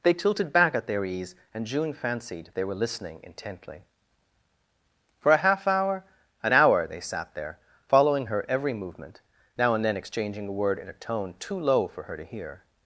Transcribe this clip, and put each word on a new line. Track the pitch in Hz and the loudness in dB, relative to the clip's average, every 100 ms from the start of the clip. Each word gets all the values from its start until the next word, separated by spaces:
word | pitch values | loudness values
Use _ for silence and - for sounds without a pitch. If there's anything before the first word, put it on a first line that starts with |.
They | 175 | 4
tilted | 175 208 208 175 | 4 0 0 2
back | 170 170 | 4 4
at | 127 - | 2 -2
their | 101 | -2
ease, | 95 92 92 - _ | -2 -4 -6 -12 _
and | 110 110 | -8 -4
June | 139 160 | -2 -2
fancied | 143 120 120 - 85 82 | -4 -4 -4 -6 -12 -8
they | - | -4
were | 95 | -4
listening | 98 117 - 85 80 | -2 -2 -4 -10 -12
intently. | - - 104 92 - 78 - _ _ _ _ _ _ _ _ _ _ _ _ _ | -18 -12 -12 -10 -14 -16 -18 _ _ _ _ _ _ _ _ _ _ _ _ _
For | 147 | 4
a | 151 | 6
half | 185 190 196 | 4 2 2
hour, | 190 196 190 - _ _ _ | 2 0 -2 -8 _ _ _
an | 110 | 4
hour, | 127 147 95 80 | 6 8 6 2
they | 85 | -8
sat | - 87 82 | -8 -8 -8
there, | 78 76 - _ _ _ | -8 -10 -12 _ _ _
following | 135 147 143 110 | 4 6 2 -2
her | 104 123 | -4 -2
every | 131 143 | -2 -2
movement, | 110 92 - 85 - _ _ _ - | -4 -8 -10 -16 -18 _ _ _ 0
now | 123 | 2
and | 110 | 2
then | 110 98 | 0 -2
exchanging | - - 104 101 101 | -6 -6 -4 -6 -6
a | |
word | 98 101 95 | -2 0 0
in | 95 | -6
a | |
tone | - - 113 95 90 | -12 -6 -4 -4 -10
too | - 196 | -8 -4
low | 147 131 92 | 2 2 0
for | - | -8
her | - 80 | -10 -10
to | |
hear. | 80 113 80 69 _ _ | -10 -10 -10 -14 _ _